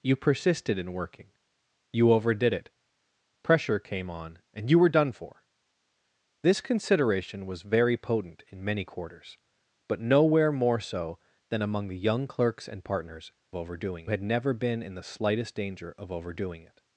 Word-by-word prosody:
You 135 0 +4
persisted 140 - +1
in 90 0 -7
working, 90 -2 -9 0.6
you 115 0 +6
overdid 115 +1 +4
it. - - -6 0.7
Pressure 165 -9 +4
came 95 -2 -7
on, 80 0 -12
and 110 +2 -9
you 165 +5 +8
were 170 -2 +6
done 150 -3 +5
for! - - -17 1.0
This 185 +5 +5
consideration 110 - +1
was 95 -3 -9
very 115 +4 +3
potent 105 -10 -4
in 95 -1 -16
many 105 -1 -2
quarters, 85 -2 -13 0.5
but - - -3
nowhere 155 +5 +6
more 120 -4 +2
so 90 -4 -7 0.3
than 115 -2 -2
among 105 -1 -2
the 95 -1 -9
young 110 +6 0
clerks 120 -4 -1
and 95 -4 -12
partners 80 -5 -6 0.2
overdoing 85 0 -7
had 105 -3 -1
never 120 +6 0
been 115 -1 -2
in 95 - -11
the 90 - -11
slightest 105 +3 -3
danger 95 -4 -8
of 95 - -13
overdoing 85 0 -7
it. 80 - -29
105 Hz, 160 wpm, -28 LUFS, 90-120 Hz, 1.0 s, you